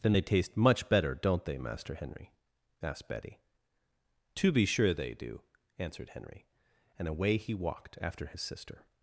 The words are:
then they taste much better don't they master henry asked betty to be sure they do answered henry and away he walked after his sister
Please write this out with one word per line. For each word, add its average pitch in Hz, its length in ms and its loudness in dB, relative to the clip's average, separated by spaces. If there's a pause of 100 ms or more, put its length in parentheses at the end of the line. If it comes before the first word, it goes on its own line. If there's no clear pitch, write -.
then 107 120 4
they 101 100 6
taste - 360 2
much 117 320 4
better 78 260 4
don't 90 300 0
they 71 120 -6
master 58 380 -8
henry - 380 -12 (480)
asked - 280 -8
betty - 300 -10 (960)
to 196 160 4
be 120 140 4
sure 95 280 4
they 67 200 -4
do 57 300 -12 (340)
answered - 340 -8
henry - 360 -16 (500)
and 87 100 -4
away 92 300 2
he 107 180 -4
walked 87 460 -6
after 85 260 -6
his - 140 -14
sister - 440 -12 (180)